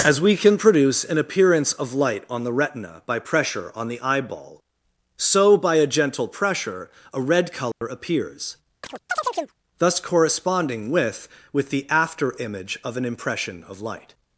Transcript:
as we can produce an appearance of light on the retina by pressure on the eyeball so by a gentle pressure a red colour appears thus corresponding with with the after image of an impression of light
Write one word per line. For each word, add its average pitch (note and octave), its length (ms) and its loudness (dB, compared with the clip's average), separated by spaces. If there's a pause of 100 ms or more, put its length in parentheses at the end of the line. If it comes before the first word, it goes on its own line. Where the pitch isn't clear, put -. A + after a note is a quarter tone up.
as D3 160 4
we G3 160 4
can G#3 220 4
produce D3 460 4
an D#3+ 160 -2
appearance E3+ 540 2
of B2+ 200 -6
light B2+ 340 -2
on A#2+ 160 -6
the A#2+ 80 -4
retina A2+ 540 -4
by A#2 140 -2
pressure - 560 -2
on A2+ 120 -6
the A#2+ 140 -8
eyeball G#2 640 -4 (520)
so G3+ 420 6
by E3 180 2
a D#3 100 6
gentle C3+ 420 0
pressure G2+ 640 -4 (240)
a C3+ 80 -4
red E3+ 320 2
colour A#2+ 320 -6
appears B2 720 -6 (1200)
thus F3 240 2
corresponding D#3 920 0
with C3 380 -2 (240)
with C#3 160 -2
the C#3 200 -4
after D#3 480 0
image G#2 460 -8
of A#2+ 140 -6
an B2+ 80 -2
impression G#2+ 640 -6
of G2 100 -14
light G#2 340 -10 (240)